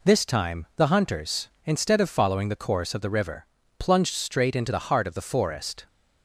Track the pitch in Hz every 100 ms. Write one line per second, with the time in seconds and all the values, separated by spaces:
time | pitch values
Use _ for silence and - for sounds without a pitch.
0 | 185 208 - 113 87 85 - - 147 196
1 | 196 82 76 - - _ - 156 - 214
2 | 190 - 98 95 101 104 - 95 87 -
3 | 101 107 92 - _ _ _ _ - 185
4 | 180 - - - 127 127 117 98 - 135
5 | 92 92 - 135 90 76 - - - _
6 | _ _